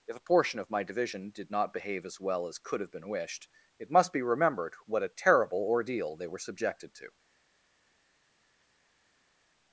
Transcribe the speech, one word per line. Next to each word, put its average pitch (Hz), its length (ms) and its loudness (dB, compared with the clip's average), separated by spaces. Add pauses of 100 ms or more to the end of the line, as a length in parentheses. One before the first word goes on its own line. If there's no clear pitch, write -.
If 117 100 -10
a - 40 -16
portion 165 380 4
of 98 120 -6
my 104 100 2
division 101 480 -4
did 101 220 -12
not 104 220 0
behave 95 320 -4
as 90 140 -12
well 92 280 -2
as 80 100 -10
could - 240 -4
have 92 100 -8
been 85 160 -12
wished, 92 400 -6 (320)
it 113 120 -12
must 175 220 6
be 127 100 0
remembered 120 520 0 (100)
what 107 180 0
a 95 60 -2
terrible 107 520 4
ordeal 107 540 0
they 87 120 -6
were 87 120 -8
subjected 101 560 -6
to." - 160 -16 (2500)